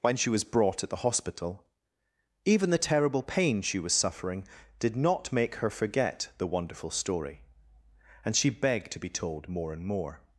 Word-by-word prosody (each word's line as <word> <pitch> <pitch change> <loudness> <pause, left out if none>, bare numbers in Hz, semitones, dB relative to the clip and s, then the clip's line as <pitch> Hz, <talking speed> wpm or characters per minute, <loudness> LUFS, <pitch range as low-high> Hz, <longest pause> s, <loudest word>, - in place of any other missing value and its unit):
When 120 +1 +4
she 125 - +2
was 110 -2 +2
brought 105 -4 +2
at - - -5
the - - -5
hospital 105 -7 -2 0.8
even 195 -3 +5
the 170 - +6
terrible 145 -4 +3
pain 135 - +1
she 95 - 0
was 85 -1 0
suffering 95 +1 +1 0.3
did 115 -1 0
not 165 +3 +1
make 115 -2 +1
her 110 - -1
forget 105 0 -1
the - - -2
wonderful 85 -2 -5
story, 80 -5 -3 0.8
and 110 - -2
she 125 +6 +6
begged 125 -8 0
to - - -10
be - - -7
told 80 -1 -5
more 85 -3 -5
and 85 +3 -10
more. 100 -1 -5
110 Hz, 180 wpm, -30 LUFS, 90-130 Hz, 0.8 s, the